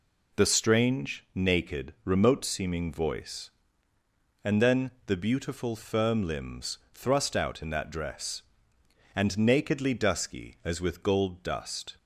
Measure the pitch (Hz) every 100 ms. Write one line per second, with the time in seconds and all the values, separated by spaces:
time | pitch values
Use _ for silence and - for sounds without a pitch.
0 | _ _ _ - 98 - - 110 123 135
1 | 139 - _ 92 92 87 82 71 65 -
2 | - 92 110 139 - - 92 85 85 78
3 | 80 58 - - - _ _ _ _ _
4 | _ _ _ _ 104 104 120 127 131 _
5 | - 92 107 135 - 135 123 113 - 110
6 | 113 110 90 73 64 62 - - _ -
7 | 120 139 - 104 73 57 80 78 - 80
8 | 73 - - - _ _ _ _ _ _
9 | _ 98 101 98 110 139 147 - 131 120
10 | 104 85 - 65 58 - 82 87 90 -
11 | - 98 95 87 80 62 - - - -